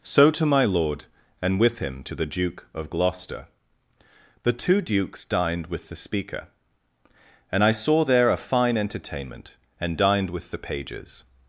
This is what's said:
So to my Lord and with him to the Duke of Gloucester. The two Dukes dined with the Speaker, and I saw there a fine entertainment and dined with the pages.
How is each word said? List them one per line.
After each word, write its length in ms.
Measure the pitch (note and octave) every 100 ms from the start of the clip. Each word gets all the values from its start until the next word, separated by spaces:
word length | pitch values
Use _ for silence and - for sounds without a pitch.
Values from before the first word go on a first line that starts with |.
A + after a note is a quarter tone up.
So 280 | - - D3+
to 160 | D3+ D#3
my 180 | C#3
Lord 400 | A#2 F2+ D#2+ D2 - _ _ _
and 160 | F#2 F#2+
with 180 | A#2 A#2
him 240 | C#2+ C2+
to 120 | C2+
the 100 | D2
Duke 440 | D#2 F2+ F2+ - -
of 140 | D#2+ D#2
Gloucester. 600 | E2+ F2+ - - A#1 - _ _ _ _ _ _ _ _ _
The 100 | B2
two 260 | A#2+ - G3
Dukes 460 | C3 G2+ F#2 - -
dined 400 | F#2+ E2+ E2+ E2
with 240 | E2+ -
the 60 | E2+
Speaker, 520 | - G#2 F#2+ - - _ _ _ _ _ _ _ _ _ _
and 100 | F#2+
I 100 | G#2+
saw 320 | A2 - D#3 D3
there 240 | B2 B2
a 80 | F2+
fine 400 | - B2+ B2 A#2
entertainment 800 | G#2 F2+ - D2 C2+ A#1 - - _ _
and 180 | E2+ E2
dined 320 | G2 G2+ F#2
with 220 | F2 -
the 60 | -
pages. 680 | - D2 C#2 A1+ G1+ - _ _